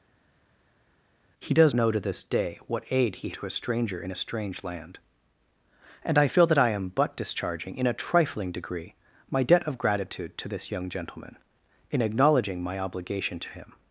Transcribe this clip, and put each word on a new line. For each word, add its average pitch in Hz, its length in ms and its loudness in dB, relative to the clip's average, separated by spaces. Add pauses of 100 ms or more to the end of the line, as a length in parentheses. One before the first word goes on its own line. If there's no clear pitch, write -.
(1400)
He - 160 -4
does 156 200 8
know 117 160 4
to 107 80 0
this 92 240 0
day 98 440 -2
what 113 240 -4
aid 127 260 2
he 95 160 -8
to - 120 -10
a 92 60 -4
stranger 113 500 -2
in 92 100 -6
a 92 40 -6
strange 104 480 -6
land, 87 360 -8 (1040)
and 143 140 2
I 147 100 6
feel 170 200 6
that 160 100 4
I 127 120 6
am 101 200 -2
but 131 280 -2
discharging 92 600 -6
in 127 100 0
a 120 60 2
trifling 113 580 0
degree, 87 440 -6 (340)
my 135 140 2
debt 170 240 4
of 135 100 -4
gratitude 98 600 -2
to - 120 -10
this 101 220 -6
young 92 180 -4
gentleman, - 480 -10 (520)
in 131 120 0
acknowledging 110 600 2
my 92 180 -4
obligation 95 600 -4
to - 100 -8
him. - 240 -16 (180)